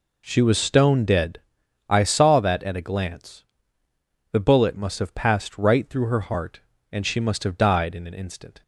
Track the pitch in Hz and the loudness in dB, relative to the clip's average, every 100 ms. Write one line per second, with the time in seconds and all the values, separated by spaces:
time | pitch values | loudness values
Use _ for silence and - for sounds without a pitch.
0 | _ _ - - 120 107 - 139 143 135 | _ _ -4 2 2 2 2 4 4 2
1 | 104 95 82 - _ _ _ _ - 104 | 2 2 0 -8 _ _ _ _ 0 2
2 | 104 - 151 147 98 90 95 92 87 98 | 2 4 4 4 2 -2 -4 -8 -6 -4
3 | 90 78 - - _ _ _ _ _ _ | -4 -8 -20 -20 _ _ _ _ _ _
4 | _ _ _ 110 98 135 107 95 101 - | _ _ _ -2 4 4 4 -2 -8 -6
5 | 98 - 117 107 - - 104 131 151 135 | -8 -2 0 0 -4 -2 2 2 0 -4
6 | 117 117 95 90 85 - _ _ _ 104 | -2 -4 -4 -8 -8 -16 _ _ _ -6
7 | 98 120 113 101 101 87 107 90 82 85 | -4 -2 -2 -2 -6 0 0 2 -2 -8
8 | 87 95 92 - - - | -12 -12 -12 -14 -20 -20